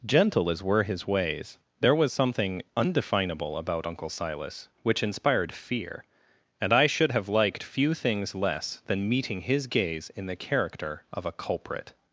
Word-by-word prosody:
Gentle 180 - +5
as 85 +3 -2
were 105 +3 +4
his 95 -4 -4
ways, 95 -6 -1 0.2
there - - +6
was 155 -4 +3
something 110 -9 0
undefinable 95 - 0
about 85 0 -3
Uncle 85 -1 -6
Silas - - -6
which 115 0 +2
inspired 105 -2 +1
fear; - - -6 0.6
and - - +3
I 150 - +9
should 155 +1 +3
have 115 -5 -1
liked 105 -1 +2
few 145 +4 +1
things 105 -11 -1
less 95 +1 -2
than 100 +1 0
meeting 120 -6 0
his 135 +4 0
gaze 80 -10 -1
in 95 -1 -8
the 90 - -4
character - - -2
of - - -6
a - - -2
culprit. - - -6
105 Hz, 165 wpm, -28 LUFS, 95-125 Hz, 0.6 s, I